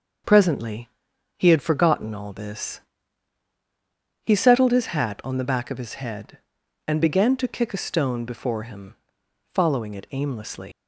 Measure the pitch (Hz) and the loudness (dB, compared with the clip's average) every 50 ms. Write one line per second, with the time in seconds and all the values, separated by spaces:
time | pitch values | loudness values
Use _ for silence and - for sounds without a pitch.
0 | _ _ _ _ _ - 208 208 185 175 147 - 117 113 107 117 120 _ _ _ | _ _ _ _ _ 4 6 6 6 4 0 -2 -4 -6 -6 -8 -10 _ _ _
1 | _ _ _ _ _ _ _ _ - 175 165 147 - - 156 135 175 165 151 - | _ _ _ _ _ _ _ _ 6 6 6 6 4 -2 2 4 4 4 2 2
2 | - 110 107 101 104 104 98 - 104 104 107 - - - - - _ _ _ _ | -2 -8 -8 -8 -8 -10 -10 -10 -10 -10 -8 -10 -10 -12 -12 -16 _ _ _ _
3 | _ _ _ _ _ _ _ _ _ _ _ _ _ _ _ _ _ _ _ _ | _ _ _ _ _ _ _ _ _ _ _ _ _ _ _ _ _ _ _ _
4 | _ _ _ _ _ - 214 196 - 254 240 247 262 247 240 254 220 - - 160 | _ _ _ _ _ 0 0 4 6 6 6 6 4 2 2 0 0 -2 -2 -2
5 | 127 107 101 - - 131 131 131 127 123 131 123 123 - 127 123 123 113 - - | -2 -2 -4 -8 -6 -4 -4 -2 -2 0 -2 -2 -2 -6 -8 -8 -8 -10 -10 -8
6 | 135 120 107 107 107 - - - _ _ _ _ _ _ _ _ _ - 151 156 | -8 -8 -8 -8 -10 -14 -20 -20 _ _ _ _ _ _ _ _ _ -4 0 0
7 | 151 160 - 185 208 247 262 - 262 247 - - 240 220 - 185 - - - 165 | 0 2 2 2 4 4 2 0 -2 -6 -2 -4 -4 -4 -2 -8 -8 -4 -2 0
8 | 143 131 123 120 120 113 117 - - 131 113 110 110 117 110 101 98 95 - _ | 0 0 -2 -4 -4 -6 -8 -6 -4 -4 -2 -2 -6 -8 -12 -14 -14 -16 -18 _
9 | _ _ _ _ _ _ _ _ _ _ _ - 175 160 143 123 110 107 104 98 | _ _ _ _ _ _ _ _ _ _ _ 0 2 2 2 0 -2 -4 -8 -10
10 | - _ - 135 143 147 127 110 101 - - - 101 95 - _ _ | -10 _ -6 -4 -4 -4 -4 -6 -8 -10 -12 -12 -12 -14 -16 _ _